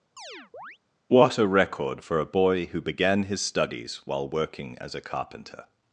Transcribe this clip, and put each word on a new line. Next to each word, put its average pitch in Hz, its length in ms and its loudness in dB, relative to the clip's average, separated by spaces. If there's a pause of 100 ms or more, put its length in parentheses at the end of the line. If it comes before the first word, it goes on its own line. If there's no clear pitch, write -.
(1120)
What 127 260 8
a 113 80 4
record 90 600 0
for 82 160 -2
a 76 140 -4
boy 92 340 2
who 82 160 -6
began 92 400 2
his 98 180 -4
studies 62 640 -2
while 69 240 -4
working 71 500 -4
as 73 140 -10
a 71 80 -8
carpenter! - 640 -10 (280)